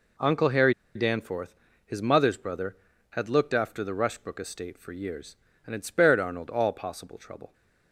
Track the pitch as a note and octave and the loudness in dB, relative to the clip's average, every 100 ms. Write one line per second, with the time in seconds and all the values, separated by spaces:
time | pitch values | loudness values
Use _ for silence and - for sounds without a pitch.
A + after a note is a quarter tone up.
0 | _ _ C#3 D#3 D#3 C3+ C3 - _ G#2+ | _ _ 0 2 2 4 4 2 _ -2
1 | A2+ A2+ - F2+ F2 _ _ _ _ G#2 | 0 0 -4 -8 -8 _ _ _ _ -6
2 | A2 D3+ C3+ - G2+ F2 F#2+ - _ _ | 2 4 4 0 -8 -6 -8 -8 _ _
3 | _ - G#2+ C#3+ D3 A#2+ A2 - G2 F#2+ | _ -8 0 0 2 0 -2 -4 -6 0
4 | A2+ - G2 F2 F#2+ - F2+ - - F2+ | -2 -2 -12 -10 -12 -10 -12 -12 -14 -8
5 | F#2+ D#2 D2 - _ _ - A2+ - - | -8 -8 -12 -20 _ _ -10 -10 -4 4
6 | E3+ A#2+ F2+ F2 E2+ A#2+ A2 F#2 F#2 - | 6 6 2 -6 -6 0 0 0 -10 -10
7 | - - - - - _ _ _ _ | -16 -18 -16 -16 -18 _ _ _ _